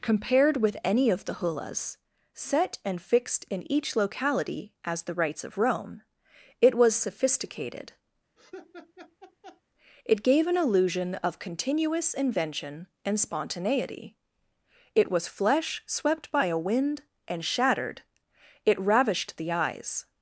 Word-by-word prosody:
Compared 255 +7 +4
with 215 -4 +1
any 230 +6 +3
of 185 - -2
the - - -5
hulas, 170 -3 -4 0.4
set 315 +6 -1
and 190 -3 -4
fixed 240 +8 +1
in 190 +3 -6
each 295 0 0
locality 220 +1 -1
as 170 -1 -4
the 175 - -6
rites 165 -3 -2
of 205 - -10
Rome, 250 +4 -1 0.6
it - - +8
was 230 -2 +6
sophisticated; 230 +4 -2 2.1
it 220 -2 +2
gave 285 +7 +5
an 355 0 +2
illusion 185 - +2
of 175 -3 -3
continuous 310 - -1
invention 165 - -3 0.2
and 200 +1 -1
spontaneity; 210 +4 -2 0.8
it 435 - +4
was 175 -1 0
flesh 285 - 0
swept 310 0 -1
by 285 -10 +2
a 165 -1 0
wind 265 - -1 0.2
and 170 -1 -5
shattered; 250 +9 +1 0.6
it 210 -3 +5
ravished 210 +1 +2
the 160 +1 -5
eyes. 170 -2 -2
215 Hz, 125 wpm, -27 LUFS, 180-275 Hz, 2.1 s, it